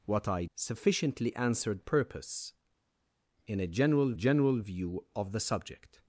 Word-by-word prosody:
What 105 0 0
I 90 -4 0
sufficiently 135 - 0
answered 115 -5 0
purpose, - - -2 0.9
in 105 -3 -3
a 90 - -1
general 140 - +4
general 135 +1 +4
view 90 -3 -6
of 100 -1 -4
the 110 - -2
subject. - - -4
115 Hz, 130 wpm, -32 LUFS, 100-135 Hz, 0.9 s, general